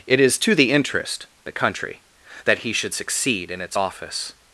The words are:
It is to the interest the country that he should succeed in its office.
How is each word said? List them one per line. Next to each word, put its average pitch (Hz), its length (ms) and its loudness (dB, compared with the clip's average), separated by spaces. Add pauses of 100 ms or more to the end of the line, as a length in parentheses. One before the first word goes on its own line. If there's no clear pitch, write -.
It 131 140 6
is 131 200 6
to 220 160 4
the 135 160 6
interest - 560 -2 (160)
the - 80 -10
country - 520 -4 (420)
that 107 140 4
he 113 140 -6
should 101 220 -4
succeed 98 580 -4
in 90 100 -8
its 87 160 -6
office. - 600 -4 (200)